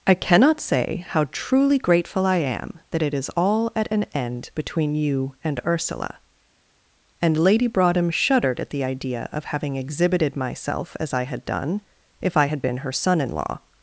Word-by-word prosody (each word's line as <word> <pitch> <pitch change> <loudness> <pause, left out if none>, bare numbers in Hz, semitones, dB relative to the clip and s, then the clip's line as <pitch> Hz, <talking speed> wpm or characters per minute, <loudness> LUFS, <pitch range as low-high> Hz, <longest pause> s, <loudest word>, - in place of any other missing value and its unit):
"I 190 - +8
cannot 260 - +5
say 180 - -1
how 155 -2 +2
truly 275 +2 +3
grateful 180 -3 +2
I 185 -1 +3
am 145 +1 -3
that 165 -1 -1
it 145 -1 -1
is 140 -1 -2
all 215 +6 +2
at 220 -1 0
an 210 -1 +1
end 125 -3 -4
between 155 -1 -2
you 135 -3 -1
and 145 -6 -2
Ursula;" 170 0 -2 1.0
and 165 -2 +3
Lady 205 +9 +5
Broadhem 180 -5 +3
shuddered 175 - +2
at - - -7
the 140 -2 -2
idea 130 -2 -4
of 150 0 -6
having 145 -2 -3
exhibited 150 +3 0
myself 140 +5 -4
as 155 -3 -4
I 125 0 0
had 125 -2 -8
done, 180 +9 -3 0.4
if 185 -4 -2
I 145 -1 +6
had 145 -1 -3
been 125 -1 -2
her 135 -1 -6
son 180 +4 +2
in 135 - -2
law. - - -5
160 Hz, 180 wpm, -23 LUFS, 140-185 Hz, 1.0 s, I